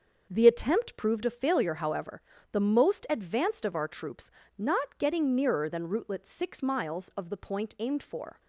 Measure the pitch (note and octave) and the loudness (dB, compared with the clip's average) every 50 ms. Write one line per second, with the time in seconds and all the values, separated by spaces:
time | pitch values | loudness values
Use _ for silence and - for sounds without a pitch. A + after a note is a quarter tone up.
0 | _ _ _ _ _ _ F3+ A3 A3+ A#3 A#3 - - A#3+ D#4+ A4 - - - - | _ _ _ _ _ _ 2 8 8 8 8 8 0 2 2 2 2 -2 -10 -2
1 | - G#3+ A3+ G#3+ G#3 A#3 A3+ - - D4 F#4 D#4 G#3 E3+ D#3 D3+ E3 D#3 D3+ D3+ | 0 0 0 2 -2 -4 -4 0 0 2 4 4 2 0 -2 -2 -2 -2 -2 -2
2 | D#3 D#3+ - - _ _ - - _ _ - G#3 G3+ G#3 G#3+ A#3 C4+ F#4 G#4 - | -4 -8 -14 -16 _ _ -20 -20 _ _ -2 0 2 4 4 6 6 4 2 0
3 | - - D4+ A#3 G3 E3 F#3 A#3+ D#4+ G#4 G#4+ - - G3+ F3 E3 D3+ D#3 - - | -2 -4 -4 -4 -4 -4 -2 0 0 0 -2 -2 -4 -4 -2 -2 -4 -4 -6 -8
4 | - C#3+ - - - - _ - - _ _ - G3+ C4 E4+ A#4+ C#5+ - - _ | -8 -8 -8 -10 -16 -20 _ -20 -20 _ _ -6 -2 0 0 0 -2 -4 -6 _
5 | C#4+ D4 D#4 E4+ D#4 C4+ B3+ B3+ C#4+ C4+ G3 D3 D3+ D#3+ E3 E3+ E3+ E3 F#3+ A3+ | -2 -2 0 0 0 0 2 2 2 0 0 0 -2 -2 -4 -6 -4 -4 -4 -4
6 | - - G3 - _ - - - F4+ F4+ - - - C4 C4+ B3 E3+ D#3 D#3+ F3+ | -4 -6 -8 -8 _ -14 -6 -6 -6 -6 -4 -6 -4 -2 -2 -2 -4 -4 -6 -6
7 | F#3 - _ - F3+ E3+ F#3+ - - - G3 G3+ A3 G#3+ - - A3 B3+ C#4+ C#4+ | -8 -8 _ -10 -8 -8 -10 -10 -6 -6 -4 -4 -4 -6 -6 -6 -4 -4 -4 -4
8 | - - - D#3 - - - _ _ | -6 -8 -10 -10 -8 -10 -14 _ _